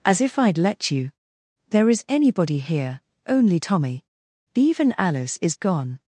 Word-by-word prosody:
"As 195 Hz, +2 st, +3 dB
if 265 Hz, +1 st, 0 dB
I'd 210 Hz, -10 st, +3 dB
let 195 Hz, 0 st, 0 dB
you!" 135 Hz, -1 st, -3 dB, 0.6 s
"There 215 Hz, +1 st, +4 dB
is 230 Hz, -2 st, +2 dB
anybody 230 Hz, -, +2 dB
here, 135 Hz, -2 st, -5 dB, 0.3 s
only 240 Hz, -10 st, +3 dB
Tommy. 145 Hz, -7 st, -2 dB, 0.5 s
Even 285 Hz, 0 st, +3 dB
Alice 135 Hz, -9 st, -2 dB
is 165 Hz, -3 st, 0 dB
gone. 140 Hz, -11 st, -3 dB
185 Hz, 145 wpm, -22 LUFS, 140-235 Hz, 0.6 s, There